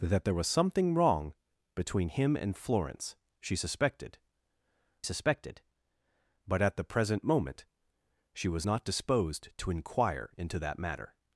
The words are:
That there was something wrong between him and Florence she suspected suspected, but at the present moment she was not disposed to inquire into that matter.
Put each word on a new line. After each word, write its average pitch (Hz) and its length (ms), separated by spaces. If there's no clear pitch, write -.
That 92 240
there 98 80
was 85 140
something 180 480
wrong 85 400
between 90 340
him 139 260
and 98 220
Florence - 580
she - 160
suspected - 640
suspected, - 580
but 92 140
at 101 140
the 92 80
present 107 400
moment 113 420
she - 160
was 82 180
not 104 200
disposed 98 720
to - 140
inquire 82 680
into 87 220
that 73 200
matter. 76 360